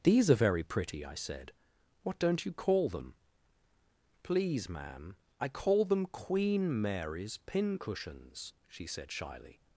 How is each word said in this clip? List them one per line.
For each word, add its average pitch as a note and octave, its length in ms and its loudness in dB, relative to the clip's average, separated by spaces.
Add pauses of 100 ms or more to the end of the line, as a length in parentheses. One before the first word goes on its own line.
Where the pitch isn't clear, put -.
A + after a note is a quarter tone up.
"These G#3+ 280 6
are B2+ 40 12
very G2+ 300 4
pretty," D#2+ 420 -4
I D2 100 -10
said. C2 380 -10 (500)
"What - 180 -4
don't F3 260 2
you F#3+ 60 -4
call F#3+ 380 2
them?" C2 260 -8 (1080)
"Please, F3+ 460 0
ma'am, C#2+ 460 -10 (240)
I C#3 80 -2
call G3+ 380 2
them F#3+ 200 2
'Queen F#3+ 760 0
Mary's F#2 560 -2
Pincushions,'" G#2 1160 -6 (140)
she - 180 -14
said C#2+ 260 -10
shyly. C2 480 -10 (160)